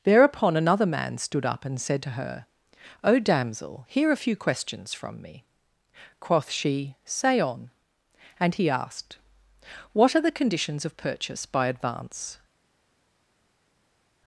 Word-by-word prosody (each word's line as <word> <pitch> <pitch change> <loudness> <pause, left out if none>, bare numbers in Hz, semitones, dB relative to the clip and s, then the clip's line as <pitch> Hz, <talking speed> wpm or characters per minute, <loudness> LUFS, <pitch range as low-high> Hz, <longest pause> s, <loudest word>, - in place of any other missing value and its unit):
Thereupon 215 - +7
another 175 +7 +4
man 65 - -3
stood 140 - -3
up 125 - -3
and 135 -2 -6
said 140 +1 -2
to 145 - -7
her, 65 - -8 0.6
"O 230 +6 +6
damsel, 130 - -1
hear 300 +3 +3
a 275 - -2
few 235 -5 0
questions 150 -7 -4
from - - -9
me." - - -19 0.8
Quoth - - +1
she, 140 -2 -2
"Say 260 -3 +2
on;' - - -4 0.7
and 175 0 +2
he 170 -6 +2
asked, 130 - -5 0.8
"What 245 +7 +6
are 320 - +6
the 330 0 +2
conditions 170 - -1
of 160 - -7
purchase - - -5
by 130 -2 0
advance?" 125 - -6
160 Hz, 135 wpm, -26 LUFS, -, 0.8 s, Thereupon